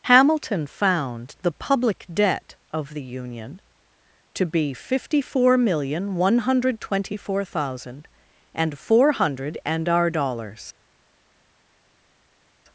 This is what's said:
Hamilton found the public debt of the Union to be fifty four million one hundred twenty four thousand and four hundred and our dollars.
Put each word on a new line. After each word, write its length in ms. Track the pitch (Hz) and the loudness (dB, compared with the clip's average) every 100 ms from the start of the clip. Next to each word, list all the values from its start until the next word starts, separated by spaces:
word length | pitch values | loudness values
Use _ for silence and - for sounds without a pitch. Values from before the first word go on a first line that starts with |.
Hamilton 600 | - 254 277 311 - 190 | 8 6 8 2 -2 -4
found 680 | 147 - 196 175 131 120 123 - | -4 -2 0 0 -2 -6 -12 -4
the 80 | 175 | -4
public 540 | - - 269 240 - - | -4 -2 0 0 -2 -6
debt 440 | 170 202 143 - - _ | 0 0 0 -6 -20 _
of 220 | 160 143 | -6 -6
the 80 | 151 | -10
Union 580 | 131 127 123 120 110 185 _ _ _ _ _ _ _ | -8 -8 -8 -10 -10 -14 _ _ _ _ _ _ _
to 120 | - | -4
be 280 | 175 165 147 | -2 0 -2
fifty 480 | 131 - 269 - 294 | -6 -4 -4 0 -2
four 360 | - 269 247 254 | 0 2 4 4
million 580 | 233 160 139 156 202 | 2 0 -2 -4 -4
one 240 | 180 185 240 | 0 2 2
hundred 420 | 214 262 254 226 | 2 0 0 -4
twenty 360 | - 196 196 214 | -4 -4 -4 -8
four 280 | - 196 | -4 -4
thousand 640 | 196 170 139 127 127 135 - _ _ _ _ | -4 -4 -4 -6 -10 -14 -18 _ _ _ _
and 240 | - 160 147 | -4 -4 -4
four 340 | - 226 285 | 2 4 4
hundred 460 | - 165 131 135 175 | 2 -2 -2 -6 -6
and 240 | - 160 165 | -4 -2 0
our 220 | 170 170 | 2 2
dollars. 540 | 156 139 120 110 107 - _ _ _ _ _ _ _ _ _ _ _ _ _ _ _ _ _ _ _ _ | 0 -2 -4 -8 -12 -18 _ _ _ _ _ _ _ _ _ _ _ _ _ _ _ _ _ _ _ _